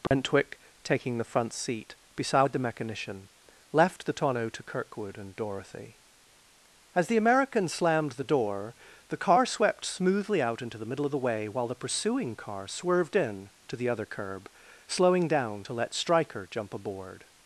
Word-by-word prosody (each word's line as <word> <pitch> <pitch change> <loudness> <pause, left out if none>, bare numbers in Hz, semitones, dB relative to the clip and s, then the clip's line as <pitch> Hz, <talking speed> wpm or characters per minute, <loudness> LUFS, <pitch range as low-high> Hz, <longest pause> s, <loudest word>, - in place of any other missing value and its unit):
Brentwick 135 +1 +2 0.3
taking 120 -2 0
the - - 0
front 115 +1 -1
seat, 115 -5 -5 0.2
beside 135 0 +3
the 145 - 0
mechanician, 110 -5 -6 0.4
left 170 +4 +4
the - - -1
tonneau 130 -7 0
to - - -10
Kirkwood 100 -1 -8
and 95 -2 -14
Dorothy. 100 -4 -9 1.0
As 180 -2 +4
the 230 - +3
American 235 -3 +5
slammed 155 -3 +2
the 140 +3 -6
door, 105 -6 0 0.4
the 155 - -4
car 255 +10 +6
swept 305 +5 +2
smoothly 200 +2 +1
out 115 0 -1
into 115 -1 -9
the 110 - -9
middle 140 +5 -3
of 145 - -2
the 145 - 0
way, 115 -5 -1
while 120 +2 -2
the 125 - -5
pursuing 210 - -1
car 100 -2 -10
swerved 180 - 0
in 100 -2 0 0.2
to 135 - -7
the 125 -1 -1
other 110 -3 -2
curb, 95 -3 -9 0.4
slowing 180 -2 +5
down 115 -10 0
to 125 - -9
let 115 0 -3
Stryker 155 - +2
jump 105 -2 -7
aboard. 95 -2 -10
125 Hz, 170 wpm, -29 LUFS, 105-165 Hz, 1.0 s, car